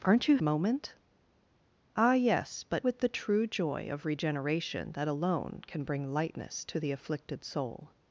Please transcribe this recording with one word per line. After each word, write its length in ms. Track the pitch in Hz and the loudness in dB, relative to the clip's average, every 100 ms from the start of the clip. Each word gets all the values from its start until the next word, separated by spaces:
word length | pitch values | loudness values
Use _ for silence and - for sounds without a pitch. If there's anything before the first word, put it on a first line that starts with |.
Aren't 240 | - 233 - | 6 4 6
you 100 | 277 | 4
moment? 560 | 151 151 196 269 - - _ _ _ _ _ _ _ _ _ - | 4 2 2 0 -4 -18 _ _ _ _ _ _ _ _ _ 2
Ah 160 | 233 | 4
yes; 500 | 254 240 175 - - | 6 4 2 0 -12
but 240 | - 165 | -4 0
with 160 | 254 247 | 0 2
the 80 | 247 | 0
true 360 | - - 208 | 0 0 2
joy 440 | 226 - 160 135 107 | 2 0 0 -2 -4
of 140 | 143 | -4
regeneration 880 | 156 147 156 147 139 160 - 92 65 | -2 0 0 0 0 0 -2 -6 -6
that 160 | - 151 | -2 -2
alone 540 | 147 180 165 - - - | 0 0 0 -2 -10 -10
can 160 | 156 | -8
bring 240 | 135 143 139 | -4 -4 -2
lightness 580 | 143 160 - - - - | -2 -2 -4 -10 -10 -6
to 120 | 165 | -4
the 140 | 151 | -2
afflicted 500 | 139 - 147 - 143 | -4 -4 -6 -6 -10
soul. 540 | - 151 127 - 147 _ _ | -6 -4 -4 -8 -16 _ _